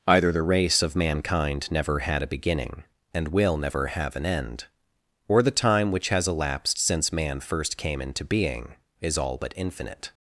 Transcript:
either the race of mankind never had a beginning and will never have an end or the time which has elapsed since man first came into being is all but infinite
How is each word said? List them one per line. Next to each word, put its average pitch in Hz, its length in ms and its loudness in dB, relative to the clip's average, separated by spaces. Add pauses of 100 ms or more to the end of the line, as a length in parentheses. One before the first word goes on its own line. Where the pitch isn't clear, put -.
either 90 240 6
the 82 100 0
race 90 400 4
of 85 140 -2
mankind 76 760 0
never 76 280 0
had 73 240 -2
a 71 40 -4
beginning 73 560 -4 (300)
and 82 140 -2
will 87 300 2
never 71 300 -2
have 73 280 -4
an 67 100 -4
end 69 400 -4 (600)
or 113 160 6
the 131 80 4
time 104 400 4
which 92 180 -2
has 90 180 2
elapsed 76 560 -2
since 82 300 0
man 76 260 -2
first - 380 -4
came 73 240 -4
into 67 220 -6
being 76 520 -2 (260)
is 80 160 -2
all 67 200 -2
but - 180 -8
infinite - 560 -8 (200)